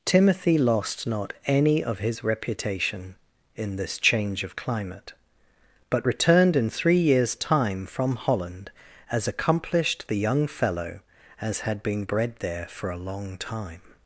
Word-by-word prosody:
Timothy 185 Hz, -3 st, +5 dB
lost 115 Hz, -7 st, +1 dB
not 105 Hz, -4 st, -4 dB
any 150 Hz, +3 st, +4 dB
of 115 Hz, -5 st, -4 dB
his 115 Hz, +3 st, -3 dB
reputation 105 Hz, -4 st, -3 dB, 0.4 s
in 105 Hz, -3 st, -5 dB
this 95 Hz, -1 st, -4 dB
change 105 Hz, -3 st, +3 dB
of -, -, -11 dB
climate, 100 Hz, -5 st, -6 dB, 0.8 s
but -, -, 0 dB
returned 180 Hz, 0 st, +6 dB
in 115 Hz, -6 st, +2 dB
three 170 Hz, +8 st, +3 dB
years 135 Hz, -9 st, +4 dB
time 105 Hz, -11 st, 0 dB
from 130 Hz, +5 st, -2 dB
Holland 95 Hz, -6 st, -3 dB, 0.4 s
as -, -, -1 dB
accomplished 165 Hz, 0 st, 0 dB
the 105 Hz, -, -2 dB
young 130 Hz, +9 st, +1 dB
fellow 90 Hz, -, -3 dB, 0.4 s
as 110 Hz, -2 st, -3 dB
had 110 Hz, -2 st, -4 dB
been 105 Hz, -1 st, -2 dB
bred 110 Hz, +4 st, -2 dB
there 85 Hz, 0 st, -5 dB
for 100 Hz, -, -7 dB
a 90 Hz, -, -6 dB
long 95 Hz, +1 st, -8 dB
time. 90 Hz, -5 st, -8 dB
110 Hz, 145 wpm, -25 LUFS, 100-140 Hz, 0.8 s, returned